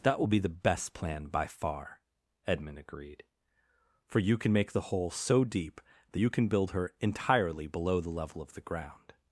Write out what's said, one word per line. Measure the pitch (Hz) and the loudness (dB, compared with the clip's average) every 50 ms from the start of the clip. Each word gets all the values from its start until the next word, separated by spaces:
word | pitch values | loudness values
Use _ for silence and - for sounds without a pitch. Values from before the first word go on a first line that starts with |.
| - | 4
"That | 135 139 - | 2 2 4
will | 160 | 2
be | 107 107 107 | 4 4 2
the | 95 90 | 2 0
best | 82 87 - 104 90 - - - _ | -4 0 0 0 0 0 -2 -10 _
plan | - 95 82 78 76 76 | -6 -6 -4 -4 -6 -8
by | 73 - 78 76 | -4 -2 -2 -2
far," | - - - - 82 76 71 73 - - _ _ _ _ _ _ _ _ _ _ | -2 -4 -4 -4 -4 -4 -4 -10 -14 -16 _ _ _ _ _ _ _ _ _ _
Edmund | - 90 73 76 76 73 76 | -2 -2 0 -2 -10 -12 -14
agreed, | 69 - - 73 71 73 73 - - _ _ _ _ _ _ _ _ _ _ _ _ _ _ _ _ | -14 -14 -12 -12 -12 -14 -16 -18 -20 _ _ _ _ _ _ _ _ _ _ _ _ _ _ _ _
"for | _ - | _ 0
you | 117 92 101 117 | 2 4 4 2
can | 113 - 110 | 2 2 4
make | 104 104 101 - | 4 4 2 2
the | - 101 - - | 0 -4 -2 0
hole | - 92 90 85 | -2 -2 -2 -4
so | - - - - 123 131 - | -4 -6 0 4 4 4 4
deep | 113 - 98 82 80 _ - _ - - - _ _ - | 2 0 -2 -2 -4 _ -16 _ -20 -20 -20 _ _ 0
that | 90 | 2
you | 107 123 | 2 2
can | - - 117 | 4 2 2
build | 104 107 101 98 92 | 2 4 2 2 2
her | - 92 90 90 _ _ | 0 -4 -4 -4 _ _
entirely | - 107 104 - - - 131 123 98 85 80 78 76 | -2 -2 -2 0 2 4 4 4 4 2 -2 -4 -8
below | 76 - 87 85 92 92 90 | -6 -4 -2 0 2 2 2
the | 80 85 82 | 0 -2 -4
level | 82 80 78 - 82 | -6 -6 -6 -8 -12
of | 73 - - | -12 -12 -14
the | - | -16
ground. | - - 85 82 76 73 - - _ - - _ _ _ | -8 -8 -6 -6 -6 -10 -16 -20 _ -20 -20 _ _ _